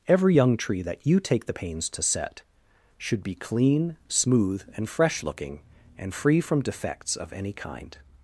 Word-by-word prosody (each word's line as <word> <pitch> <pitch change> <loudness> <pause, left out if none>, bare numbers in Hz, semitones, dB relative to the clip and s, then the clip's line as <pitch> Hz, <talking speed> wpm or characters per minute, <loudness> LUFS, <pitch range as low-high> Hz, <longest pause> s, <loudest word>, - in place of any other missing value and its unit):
Every 185 0 +6
young 125 -4 +6
tree 105 -4 -3
that 85 +8 -8
you 175 +6 +5
take 125 - -1
the - - -5
pains 80 -3 -5
to - - -8
set, - - 0 0.6
should 115 -6 -3
be 95 - -6
clean, 140 - +1
smooth, 100 -7 +3
and 110 +1 -4
fresh 165 - +1
looking, 75 -1 -8 0.4
and 95 -1 -9
free 150 +9 +3
from 150 -3 0
defects 105 -4 -4
of - - -11
any 100 +2 -7
kind. - - -13
110 Hz, 175 wpm, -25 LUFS, 95-150 Hz, 0.6 s, Every